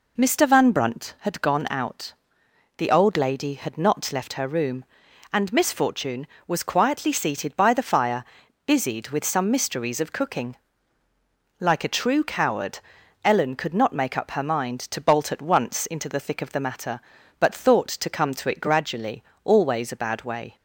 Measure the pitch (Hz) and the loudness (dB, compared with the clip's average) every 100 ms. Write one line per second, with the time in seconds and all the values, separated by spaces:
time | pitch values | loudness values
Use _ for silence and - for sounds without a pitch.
0 | _ - 262 - 285 262 262 175 117 120 | _ 0 0 4 6 8 6 4 0 -2
1 | - - 208 - 147 143 - 139 123 - | -14 -6 -6 -2 0 0 -2 -4 -6 -8
2 | - _ _ _ _ _ _ - - 156 | -16 _ _ _ _ _ _ -6 2 6
3 | 208 160 131 135 143 139 151 - 190 - | 6 2 -2 -2 -6 -6 -8 0 0 0
4 | - 135 - - 135 165 143 127 - _ | -2 -6 -6 -6 -4 -2 -2 -4 -12 _
5 | _ _ - 208 202 269 349 - 147 - | _ _ -4 -2 0 0 0 0 -2 -2
6 | 139 123 147 - - 175 - 175 233 294 | -6 -6 -10 -16 -6 -4 0 2 4 2
7 | 208 - 160 143 147 - 202 247 - 156 | -2 -2 -2 -2 -4 4 4 4 2 2
8 | 120 123 - - _ _ - 285 135 113 | 2 -2 -8 -20 _ _ 0 2 2 -6
9 | - 147 - 185 190 262 - 131 120 120 | -4 -4 -2 0 2 0 0 -4 -4 -4
10 | 156 - 139 - 123 123 _ _ _ _ | -4 -4 -4 -4 -8 -10 _ _ _ _
11 | _ _ _ _ _ _ 175 160 156 - | _ _ _ _ _ _ 0 0 -2 -2
12 | 240 285 302 - 147 104 98 - _ - | 0 0 0 0 -2 -2 -6 -10 _ -20
13 | _ _ 196 214 131 131 165 180 262 147 | _ _ 2 4 2 -2 -4 0 0 0
14 | 135 - - - 143 156 123 123 - - | -2 -4 -4 -6 -2 -2 -2 -6 -8 -2
15 | 143 151 147 - 151 175 120 - - 160 | 4 2 2 -8 0 0 0 -6 -8 -8
16 | 147 143 - 147 135 139 135 - 131 117 | -6 -6 -6 -8 -6 -4 -6 -6 -8 -10
17 | _ _ _ _ - - 254 220 - - | _ _ _ _ 0 2 4 4 2 -8
18 | 165 - 147 131 135 - 151 156 151 120 | -6 -2 -2 -2 -4 -4 0 0 0 -8
19 | 110 - _ _ - 214 151 117 120 120 | -8 -10 _ _ 2 4 4 -2 -4 -6
20 | 113 110 123 117 117 _ | -4 -4 -6 -8 -10 _